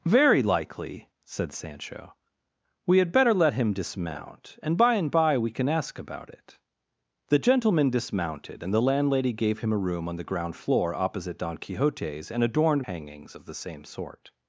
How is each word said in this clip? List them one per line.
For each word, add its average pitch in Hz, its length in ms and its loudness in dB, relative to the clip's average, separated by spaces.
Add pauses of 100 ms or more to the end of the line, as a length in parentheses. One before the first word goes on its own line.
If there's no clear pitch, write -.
"Very 226 360 6
likely," 85 680 -2 (140)
said 80 300 -4
Sancho; - 600 -12 (760)
"we 180 100 6
had 180 140 4
better 247 240 4
let 160 180 4
him 110 200 2
dismount, - 880 -6
and 160 120 0
by 233 200 4
and 165 160 0
by 160 260 2
we 113 140 0
can 131 180 0
ask 156 300 -4
about 71 300 -12
it." - 280 -20 (680)
The 143 120 4
gentleman 190 520 4
dismounted, 90 720 -4
and 92 100 -2
the 110 80 4
landlady 135 500 2
gave 110 280 0
him 110 120 -2
a 107 60 0
room 87 320 -2
on 85 60 -4
the 85 80 -6
ground 85 320 -4
floor 87 400 0
opposite 90 420 -4
Don 82 220 -6
Quixote's 87 720 -4
and 120 120 0
adorned 147 380 2
hangings 76 560 -10
of 73 100 -16
the 80 80 -12
same 76 300 -10
sort. - 480 -12 (160)